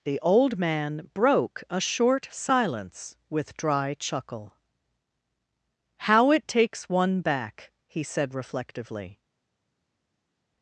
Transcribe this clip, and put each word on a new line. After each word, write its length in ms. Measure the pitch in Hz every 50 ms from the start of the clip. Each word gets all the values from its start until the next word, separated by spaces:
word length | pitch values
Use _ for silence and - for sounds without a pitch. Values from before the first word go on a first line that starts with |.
| _
The 160 | 143 139 135
old 360 | - 170 190 233 269 277 220
man 520 | 175 180 165 156 151 147 147 151 151 - _ _
broke 500 | 196 220 277 277 185 127 - _ - - _
a 120 | - 185
short 480 | - - - - 240 247 262 269 - -
silence 840 | - - - - 262 254 233 180 127 107 95 90 _ - - - - _ _ _
with 280 | 156 156 143 - -
dry 380 | - - 156 143 139 139 139 147
chuckle. 580 | _ - - 165 135 - - 123 110 107 101 _ _ _ _ _ _ _ _ _ _ _ _ _ _ _ _ _ _ _ _ _ _ _ _ _ _ _ _ _
"How 340 | _ - - 214 226 247 277
it 160 | 302 302 _
takes 420 | - - 233 226 220 - - -
one 340 | - 180 180 185 190 190 185
back!" 500 | 170 165 143 135 117 104 _ - - _ _ _ _
he 160 | _ _ 160 147
said 320 | - - 160 147 131 131
reflectively. 840 | 131 123 - - 131 120 - _ 127 113 - 117 104 98 90 101 _ _ _ _ _ _ _ _ _ _ _ _ _ _ _ _ _ _ _ _ _ _ _ _ _ _ _ _ _